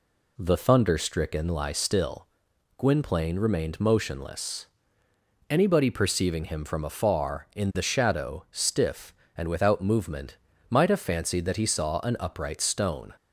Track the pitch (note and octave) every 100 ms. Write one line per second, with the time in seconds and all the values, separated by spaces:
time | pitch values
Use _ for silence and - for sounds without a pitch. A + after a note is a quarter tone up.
0 | _ _ _ - F2 F2 - B2+ G2+ D#2
1 | - - D#2 D2+ E2+ D#2+ D2 D2 - G2+
2 | D2+ - _ _ _ _ _ - C3 D3
3 | - F2 D#2+ F2+ A2 F2 D#2+ D#2+ G#2+ A2
4 | - C2+ C2 - - - - _ _ _
5 | _ _ _ _ _ D3+ G3+ E3 C3 -
6 | G2 - F#2 D#2+ D#2+ D#2 D2+ D#2+ D2 -
7 | A2 E2+ C#2+ C#2+ - - G2 F#2+ - -
8 | A#2+ E2+ B1+ E2 - - - - G2 -
9 | - _ _ - E2 E2+ G2+ G#2 F#2+ A2
10 | G2+ C#2+ C#2 - _ _ _ A#2+ F3 G3+
11 | - E2+ E2 F2+ F2 F#2 G#2+ - D2+ E2+
12 | A#2+ A#2+ F2+ - D2 D#2 - - G2 C#2+
13 | G#1 - _